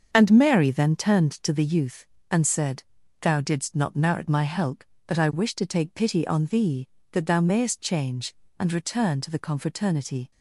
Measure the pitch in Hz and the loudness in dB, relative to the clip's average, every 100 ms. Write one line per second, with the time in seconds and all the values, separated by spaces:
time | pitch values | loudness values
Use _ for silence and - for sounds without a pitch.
0 | _ 226 202 220 294 226 139 131 147 156 | _ 4 8 8 8 4 4 2 0 0
1 | 208 208 151 - - 151 151 170 131 - | 2 2 2 -2 -4 -2 0 0 -2 -8
2 | - - _ 170 151 - 143 131 _ _ | -20 -20 _ -2 0 -2 -4 -6 _ _
3 | _ _ 170 151 139 147 - 147 143 147 | _ _ 0 0 0 -4 -4 -4 -2 0
4 | 165 170 - 147 147 165 143 139 - - | 0 0 -2 -2 0 -2 -4 -6 -16 -20
5 | - 165 156 151 226 - 190 175 156 - | -6 0 0 0 -6 -4 -4 -2 -4 -2
6 | 220 175 - 160 156 226 202 131 131 - | -2 0 0 -2 0 0 0 -2 -8 -20
7 | _ 185 160 170 170 214 240 - - 170 | _ -6 0 0 2 0 -2 -6 -4 -4
8 | 135 127 - - - _ 180 170 - 240 | -2 -6 -10 -14 -20 _ -4 -4 -4 -2
9 | 214 139 160 160 - 143 160 - 202 156 | 0 -2 -4 -8 -6 -4 -6 -4 -2 -2
10 | - 131 127 _ | -4 -8 -10 _